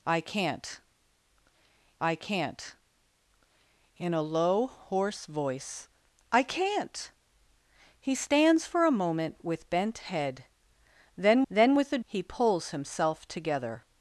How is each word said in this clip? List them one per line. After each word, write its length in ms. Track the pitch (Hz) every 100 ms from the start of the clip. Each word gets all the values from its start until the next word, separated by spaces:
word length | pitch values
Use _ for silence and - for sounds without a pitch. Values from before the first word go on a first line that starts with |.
I 140 | - 165
can't 640 | 160 214 175 120 - - _ _ _ _ _ _ _ _ _ _ _ _
I 140 | 165
can't. 640 | 165 - 202 139 - - - _ _ _ _ _ _ _ _ _ _ _ _
(In 160 | 175
a 80 | 165
low, 460 | 156 160 170 196 254
hoarse 580 | - - 190 196 -
voice) 640 | - 151 139 131 - - - _ _ _ _
I 120 | 233
can't! 680 | 262 311 381 415 - - - _ _ _ _ _ _ _ - _
(He 160 | -
stands 520 | 262 - 285 311 320 -
for 180 | 349
a 140 | 330 233
moment 440 | 175 165 160 -
with 280 | 175 165 -
bent 420 | 175 208 220 -
head; 320 | 180 143 131 - _ _ _ _ _ _ -
then 260 | 196 247 269
then 240 | 190 240
with 200 | 285 277
a 60 | 277 -
he 160 | 196
pulls 480 | 180 - 233 180 -
himself 580 | 147 143 - 160 156 -
together. 560 | 180 156 143 120 113 _ _